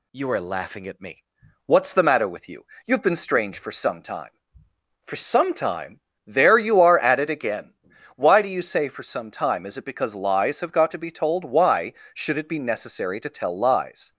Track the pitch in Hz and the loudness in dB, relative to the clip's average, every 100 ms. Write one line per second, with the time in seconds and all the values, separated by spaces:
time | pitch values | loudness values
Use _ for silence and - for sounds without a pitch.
0 | _ 131 135 107 90 95 90 104 95 92 | _ -8 -2 -2 -2 -6 -6 -10 -14 -14
1 | 95 - _ _ _ _ - 170 185 190 | -16 -18 _ _ _ _ 2 2 4 2
2 | 160 127 104 85 - 85 _ - - 247 | 4 4 0 -4 -14 -16 _ -20 -2 0
3 | 190 170 - 131 104 87 - - 104 85 | 2 -2 0 0 0 -8 -10 -2 -2 -4
4 | - 90 58 _ _ - _ _ _ _ | -10 -12 -12 _ _ -20 _ _ _ _
5 | - 139 - 247 370 - 127 85 71 - | -12 -8 0 2 2 -2 -4 -4 -10 -18
6 | _ _ - 110 160 226 214 202 175 175 | _ _ -4 2 4 4 4 4 6 6
7 | 123 127 151 151 113 104 - _ _ _ | 4 2 0 -4 -4 -6 -10 _ _ _
8 | - - 143 202 202 185 175 170 143 - | -20 2 6 6 4 -6 -4 -2 -4 -6
9 | 127 135 110 - 147 95 95 117 135 - | -8 -8 -10 -4 -2 -2 -6 -10 -12 -6
10 | 123 101 98 95 113 143 170 170 160 170 | -6 -2 0 2 0 -2 -2 0 0 0
11 | 170 - 156 180 160 131 175 95 92 _ | -12 -4 -2 -2 0 4 4 2 -2 _
12 | - - - 147 156 160 123 110 117 - | -20 -8 -4 -4 -4 -6 -4 -4 -6 -6
13 | 95 104 143 - 98 90 123 113 67 - | -4 -4 -8 -6 -6 0 2 2 -2 -14
14 | - | -20